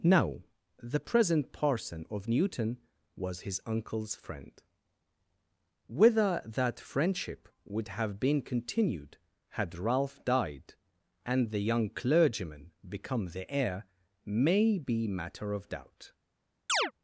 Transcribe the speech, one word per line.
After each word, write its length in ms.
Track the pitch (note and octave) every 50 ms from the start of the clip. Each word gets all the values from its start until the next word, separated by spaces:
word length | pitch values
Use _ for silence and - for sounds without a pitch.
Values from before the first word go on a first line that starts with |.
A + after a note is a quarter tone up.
| -
Now 340 | E3 F#3+ E3 G2+ D#2 C2 B1 - _ _ _ _ _ _ -
the 200 | - A#2+ C3 D3
present 520 | - - - A#3 A3 E3 E3 D#3 C#3 -
parson 540 | - - - D3 C3 A2 - - - D#2+ D#2+ -
of 180 | A2 G2+ G2
Newton 520 | A2+ A#2 C3 F#3 G3 - - A2+ A2 B2 - _ _ _ _ _ _ _
was 260 | - F#2 F#2 F2+ -
his 200 | - G2 F#2 - _
uncle's 480 | A2 A2 A2+ A2 - - A2 A2 G#2 -
friend. 360 | - - - E2+ C#2+ - - _ - _ _ _ _ _ _ _ _ _ _ _ _ _ _ _ _ _ _ _ _ _ _ _ _ _
Whether 560 | - A2+ C#3 G3+ A#3+ A3 A3 G#3+ G3 F3+ - -
that 360 | A#2 G#2+ C3 B2+ B2 A#2 -
friendship 680 | - - - C3 D#3 F#3+ F#3 - - - D#2+ - _ - _ _ _
would 240 | - G2 A2+ G#2+ -
have 300 | F#2+ G#2+ A2+ G#2 G2+ G2+
been 220 | B2+ C#3 D3+ C#3+
continued 760 | - - B2+ A#2+ A#2+ - - A#3 A3 E3 G2 D2+ C#2+ C#2+ - _ _ _ _ _ _ _
had 280 | - - G#2 E2+ E2
Ralph 480 | F2 F#2 A2 B2 C3 C#3 C3 - - -
died 480 | B2 B2+ C3 G2+ D#2 D2 C2+ - - - _ _ _ _ _ _ _ _ _ _
and 280 | B2 B2+ C3 B2 G#2+
the 100 | G#2+ G#2
young 280 | G2+ A2 A#2 A#2 A2+ G#2
clergyman 840 | - - - A#2+ D3 E3+ E3+ C#3 G#2+ - F#2 D#2+ D2+ D2 D2+ E2 _ _ -
become 400 | F2+ G2 G2 - - C3+ A#2 G2
the 220 | F2 E2+ F#2 F2+ -
heir, 340 | - C#3+ C3 G2+ F#2 G2 - _ _ _ _ _ _ _ _
may 540 | G2+ G2+ A2 C3 D#3+ F#3 G#3 A3 A3+ G#3+ F#3
be 280 | C3 - A#2 A2+ A2+
matter 460 | G#2+ G2 F2+ E2+ F2 - - G#2+ G#2 G#2
of 160 | G2+ G2 _
doubt. 440 | D#2+ C#2 B1+ - _ _ - - _ _ _ _ _ _ _ _ _ _ _ - - F#5+ A4+ - _ _